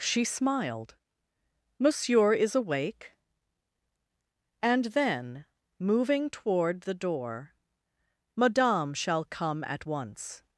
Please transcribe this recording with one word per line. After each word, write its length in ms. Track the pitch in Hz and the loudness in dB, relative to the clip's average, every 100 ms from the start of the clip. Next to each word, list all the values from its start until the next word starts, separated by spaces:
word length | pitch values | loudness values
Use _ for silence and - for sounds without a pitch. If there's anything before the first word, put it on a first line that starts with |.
She 220 | - 240 | 0 0
smiled. 720 | 240 - 262 269 147 113 113 _ _ _ _ _ _ _ _ _ | -2 0 0 0 -4 -6 -12 _ _ _ _ _ _ _ _ _
"Monsieur 560 | 277 302 - 240 208 | 2 2 2 6 6
is 220 | 220 220 | 4 2
awake?" 560 | 262 202 139 156 - - _ _ _ _ _ _ _ _ _ _ _ _ _ _ _ | 0 0 -2 -2 -6 -20 _ _ _ _ _ _ _ _ _ _ _ _ _ _ _
And 260 | 226 247 | 0 2
then, 600 | 233 - 269 131 123 127 151 _ _ _ | 0 0 0 -2 -6 -12 -16 _ _ _
moving 540 | 190 226 254 285 294 | 0 2 2 0 -2
toward 500 | - 226 185 165 180 | -4 0 2 2 -2
the 160 | 190 185 | -6 -4
door, 560 | 185 156 120 113 147 _ _ _ _ _ _ _ _ | -4 -4 -4 -8 -12 _ _ _ _ _ _ _ _
"Madame 600 | - 247 233 254 196 143 | 0 2 4 4 2 0
shall 300 | 143 - 160 | -4 0 0
come 380 | 160 - 165 151 | -2 -4 -2 -2
at 240 | - 143 | -6 -8
once." 600 | 156 147 113 104 - - _ | -4 -6 -6 -12 -16 -16 _